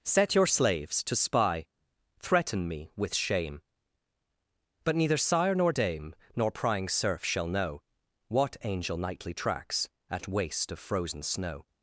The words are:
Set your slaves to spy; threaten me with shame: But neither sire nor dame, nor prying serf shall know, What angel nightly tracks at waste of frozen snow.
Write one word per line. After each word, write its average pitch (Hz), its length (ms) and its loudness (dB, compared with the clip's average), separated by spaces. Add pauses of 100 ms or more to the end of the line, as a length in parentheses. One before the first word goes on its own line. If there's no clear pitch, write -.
Set - 300 4
your 190 140 6
slaves 92 560 2
to - 120 -4
spy; 92 520 2 (520)
threaten 107 480 0
me 82 300 -6
with 101 160 -2
shame: 80 480 -2 (1200)
But 160 120 0
neither 156 220 4
sire 180 360 2
nor 180 180 4
dame, 85 460 -2 (220)
nor 110 160 2
prying 101 340 0
serf 90 380 -2
shall 85 240 -2
know, 87 320 -2 (480)
What 131 340 0
angel 92 340 -2
nightly 90 380 -4
tracks - 560 -4 (220)
at 90 180 -6
waste 92 420 -2
of 80 80 -8
frozen 85 460 -4
snow. 82 440 -6 (160)